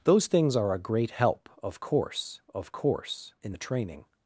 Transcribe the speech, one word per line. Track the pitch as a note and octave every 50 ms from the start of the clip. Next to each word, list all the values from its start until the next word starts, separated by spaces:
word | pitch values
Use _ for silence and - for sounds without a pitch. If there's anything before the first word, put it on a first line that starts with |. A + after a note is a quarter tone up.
| _
Those | - F3+ G#3+ G3+
things | - - F3 D#3+ D3 B2
are | A#2+ G#2 G2+ F#2+
a | F#2
great | F#2 - A2 A2+ A2+ G#2+
help, | - - B2 A2 - - _ - - -
of | - G2+ - -
course | - - D3+ C#3 - - - - - - - - _ _
of | - G2 - -
course, | - - - C#3+ G2 - - - - - - - _ _
in | - G#2+
the | F#2
training. | - - - C3 B2+ A2 F2+ D#2 D2 C#2 _ _ _ _